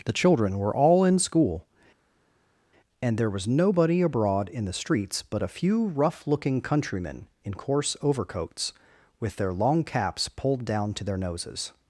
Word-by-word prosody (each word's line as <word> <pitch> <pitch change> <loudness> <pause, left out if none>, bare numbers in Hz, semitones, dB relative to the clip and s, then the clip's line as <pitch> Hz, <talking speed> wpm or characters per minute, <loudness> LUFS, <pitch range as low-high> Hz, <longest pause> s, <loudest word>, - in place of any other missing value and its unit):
The - - -2
children 110 - +4
were 100 +1 -1
all 170 +7 +7
in 185 0 +5
school, 160 - +2 1.4
and 120 -3 0
there 115 -1 +1
was 100 0 -5
nobody 170 - +4
abroad 105 - +1
in 105 +4 -6
the 90 - -6
streets 100 +1 -2
but 105 -2 -5
a - - -2
few 215 - 0
rough 155 -2 -1
looking 145 -3 0
countrymen 95 - -3 0.2
in 100 - -8
coarse 140 +8 -1
overcoats, 140 -9 -3 0.5
with 110 -3 -5
their 95 -3 -2
long 145 - +2
caps - - -2
pulled 135 -3 -2
down 105 -2 -2
to - - -6
their 100 -1 -4
noses. 90 -2 -6
120 Hz, 160 wpm, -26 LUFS, 100-155 Hz, 1.4 s, all